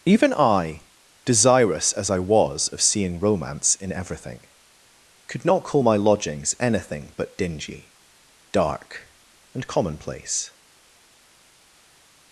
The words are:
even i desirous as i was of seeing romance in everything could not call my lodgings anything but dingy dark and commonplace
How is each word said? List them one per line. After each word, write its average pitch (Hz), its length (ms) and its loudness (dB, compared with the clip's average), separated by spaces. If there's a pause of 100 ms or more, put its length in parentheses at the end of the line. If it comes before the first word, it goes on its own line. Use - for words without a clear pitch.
even 240 300 4
i 92 480 2 (440)
desirous 120 680 4
as 104 160 -6
i 98 80 0
was 90 520 2
of - 120 -8
seeing 90 380 0
romance 80 560 -2
in 95 160 -10
everything 78 560 -10 (800)
could - 180 -12
not 175 160 2
call 143 220 0
my 110 160 4
lodgings 101 600 0
anything 90 600 -4
but - 220 -8
dingy - 560 -8 (580)
dark - 540 -2 (480)
and 127 120 -10
commonplace - 840 -6 (1800)